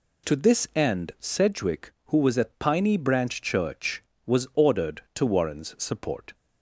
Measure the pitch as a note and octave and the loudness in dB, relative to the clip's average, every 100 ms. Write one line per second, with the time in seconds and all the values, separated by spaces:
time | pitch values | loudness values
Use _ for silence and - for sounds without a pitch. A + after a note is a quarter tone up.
0 | _ _ - - G3+ A#3 - D#3+ C#3+ F#2 | _ _ -4 2 4 2 0 0 0 0
1 | E2+ - - - G3 G3 F#2+ D#2+ - _ | -6 -10 -6 0 0 0 -4 -4 -10 _
2 | _ D#3 C3+ A#2+ A2 _ D3 D#3+ G#3 G#3 | _ 2 2 2 -2 _ -2 0 0 0
3 | C3+ C3 B2 - - G2+ D#2+ - - - | 0 0 -2 -6 -4 -2 -2 -6 -8 -8
4 | _ _ - B2 B2+ - D3 G2+ D#2+ D2 | _ _ 0 0 0 2 2 2 -4 -6
5 | _ - B2+ F#2+ D#2+ D2+ D#2+ - - A2 | _ -4 0 2 0 -6 -14 -10 -8 -6
6 | - C#2 - - _ _ | -6 -8 -10 -20 _ _